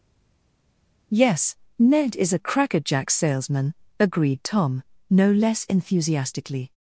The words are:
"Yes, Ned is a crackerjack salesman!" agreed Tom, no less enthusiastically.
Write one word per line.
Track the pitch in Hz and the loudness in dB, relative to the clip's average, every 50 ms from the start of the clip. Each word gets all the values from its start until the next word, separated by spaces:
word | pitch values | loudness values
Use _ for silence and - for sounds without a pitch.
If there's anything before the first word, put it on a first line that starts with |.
| _ _ _ _ _ _ _ _ _ _ _ _ _ _ _ _ _ _ _ _ _ _ | _ _ _ _ _ _ _ _ _ _ _ _ _ _ _ _ _ _ _ _ _ _
"Yes, | 214 214 262 247 175 147 - - - - - - _ - | 2 2 2 2 2 0 -4 -6 -8 -12 -20 -20 _ 2
Ned | 233 247 294 302 294 247 - | 4 4 4 4 2 -2 -2
is | - 190 165 | -2 -2 0
a | 185 | -2
crackerjack | 160 _ - - 269 277 - - 165 147 - 151 135 131 - | -2 _ -2 -2 0 0 0 0 -2 0 0 -2 -2 -2 -2
salesman!" | - - 170 156 135 135 127 - 143 135 135 143 - - - - _ _ | -2 -2 0 0 0 -2 -2 -2 -2 -2 -2 -4 -6 -8 -18 -20 _ _
agreed | 208 185 - 175 156 139 135 131 _ | -2 0 0 0 0 0 0 -2 _
Tom, | - 208 214 170 131 127 131 - _ - - _ _ | -4 -2 0 0 0 -2 -6 -8 _ -20 -20 _ _
no | 190 185 190 202 | 2 4 4 4
less | 202 208 214 226 220 - - | 2 2 2 0 -2 -4 -4
enthusiastically. | - 196 185 - - 190 175 151 165 156 143 135 - - 147 - - 139 131 127 - _ _ _ | -2 -2 -2 0 0 -2 -2 0 0 -2 -2 -4 -6 -8 -10 -10 -8 -8 -8 -8 -10 _ _ _